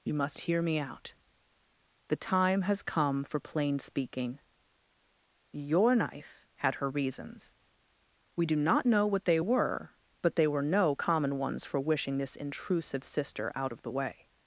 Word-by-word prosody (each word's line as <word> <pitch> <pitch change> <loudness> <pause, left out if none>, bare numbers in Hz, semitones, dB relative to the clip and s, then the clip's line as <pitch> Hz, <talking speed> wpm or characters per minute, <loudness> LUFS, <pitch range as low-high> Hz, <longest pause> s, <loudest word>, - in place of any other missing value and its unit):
you - - -2
must 145 -1 -1
hear 170 0 +1
me 160 -2 +1
out; 145 -2 -8 0.9
the - - +1
time 185 +1 +2
has 200 +1 0
come 140 -3 +1
for 150 +2 -3
plain 145 -1 -1
speaking. 130 -1 -5 1.1
Your 165 - +4
knife 145 - -3
had 135 -1 +1
her 140 - -2
reasons 135 -2 -5 0.8
we 170 - +2
do 160 -1 +1
not 150 +9 +3
know 210 -4 +5
what 200 -2 0
they 170 -2 +5
were, 220 +10 +1 0.3
but 170 - +2
they 160 -2 +5
were 145 -1 0
no 155 -1 +3
common 145 -5 +1
ones 135 - -3
for 140 - -2
wishing 140 -2 0
this 135 -1 -4
intrusive 145 -1 -3
sister 150 -2 -3
out 135 -1 -2
of 120 - -11
the - - -7
way. 135 0 -4
150 Hz, 160 wpm, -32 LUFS, 140-170 Hz, 1.1 s, know